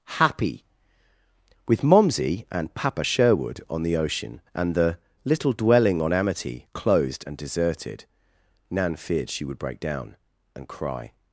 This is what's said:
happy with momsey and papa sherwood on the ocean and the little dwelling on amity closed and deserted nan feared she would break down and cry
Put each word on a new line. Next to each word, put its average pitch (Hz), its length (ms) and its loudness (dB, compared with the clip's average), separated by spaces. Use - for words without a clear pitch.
happy - 600 0
with 117 140 2
momsey 131 680 4
and 85 220 -6
papa 107 320 -2
sherwood 80 680 2
on 80 140 -2
the 82 120 0
ocean 76 460 -4
and 87 200 -2
the 85 220 2
little 143 300 0
dwelling 110 480 4
on 80 120 0
amity 90 600 -2
closed 80 540 0
and 73 100 -10
deserted 76 680 -4
nan 90 240 -2
feared 78 340 -4
she - 160 -8
would 67 140 -8
break 64 240 -8
down 65 380 -8
and 67 140 -16
cry 64 460 -8